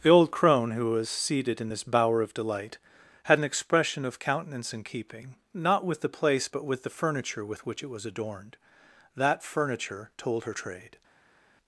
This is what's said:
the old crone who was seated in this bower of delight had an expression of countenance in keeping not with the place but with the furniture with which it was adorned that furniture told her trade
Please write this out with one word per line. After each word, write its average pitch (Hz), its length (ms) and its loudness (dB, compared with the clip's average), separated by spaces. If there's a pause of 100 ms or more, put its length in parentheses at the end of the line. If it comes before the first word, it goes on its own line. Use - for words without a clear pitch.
the 160 80 6
old 170 220 10
crone 127 400 4
who 117 200 -2
was 113 180 0
seated 127 520 -2
in 113 80 -6
this 107 160 -8
bower 117 380 4
of 107 120 -4
delight 110 440 -6 (460)
had 156 160 6
an 151 60 -2
expression 151 600 0
of 127 140 -6
countenance 143 540 -4
in 110 120 -10
keeping 120 500 -12 (180)
not 190 320 0
with 165 160 -2
the 147 80 -2
place 139 380 2
but - 180 -8
with 135 200 -4
the 127 60 -6
furniture 139 540 -4
with 104 220 -10
which - 160 -6
it 147 60 -12
was 113 180 -12
adorned 107 520 -8 (580)
that 139 260 0
furniture 117 760 -4
told 117 280 -2
her 110 100 -8
trade 95 460 -12 (720)